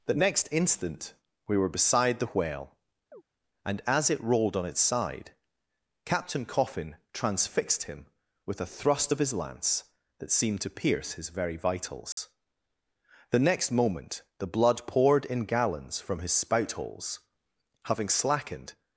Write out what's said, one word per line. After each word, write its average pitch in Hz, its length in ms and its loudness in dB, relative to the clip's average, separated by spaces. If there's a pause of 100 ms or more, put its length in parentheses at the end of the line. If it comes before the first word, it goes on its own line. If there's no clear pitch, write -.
The 123 80 2
next 190 360 2
instant 151 600 -2 (340)
we 104 100 2
were 95 120 4
beside 120 500 2
the 117 120 -2
whale, 73 460 -2 (880)
and 101 220 -2
as 135 240 2
it - 100 0
rolled 110 360 2
on 90 100 0
its 78 140 -4
side 98 520 -2 (720)
Captain 156 400 -2
Coffin 80 520 -2 (160)
transfixed - 720 0
him 73 240 -12 (400)
with 98 140 -4
a 87 40 -2
thrust - 480 0
of 135 80 2
his 135 140 0
lance 71 520 -4 (340)
that 80 120 -10
seemed 107 300 0
to 98 100 -6
pierce 90 420 -2
his - 160 -10
very 85 280 -4
vitals. 90 720 -6 (1000)
The 123 80 4
next 165 320 2
moment 107 520 0 (160)
the 98 80 -4
blood 117 400 4
poured 139 380 4
in 123 200 -2
gallons 101 540 -2
from 87 220 -4
his - 120 -2
spout - 400 0
holes. - 480 -8 (680)
Having 107 220 0
slackened - 680 -2 (220)